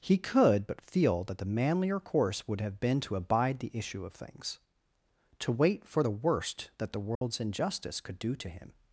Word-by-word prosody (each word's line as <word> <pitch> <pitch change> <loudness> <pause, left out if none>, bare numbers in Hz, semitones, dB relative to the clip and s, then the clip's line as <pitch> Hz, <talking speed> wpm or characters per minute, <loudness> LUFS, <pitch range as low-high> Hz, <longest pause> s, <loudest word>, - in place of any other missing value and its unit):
He 190 0 +5
could 185 - +5
but - - -8
feel 145 - +2
that 95 -1 -7
the 100 - -6
manlier 165 - +1
course 100 - 0
would 105 -2 -3
have 105 -2 -5
been 125 +4 +2
to 105 - -4
abide 115 +8 +2
the - - -6
issue 105 -4 -6
of - - -11
things, - - -8 0.8
to - - -1
wait 155 - +3
for 155 - +2
the 120 - +3
worst 105 +1 -1
that - - -5
the 105 - -4
world's 115 +3 -3
injustice 105 -4 -2
could 90 - -12
do 120 +4 -2
to 95 - -9
him. 85 +3 -15
115 Hz, 200 wpm, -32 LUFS, 100-140 Hz, 0.8 s, He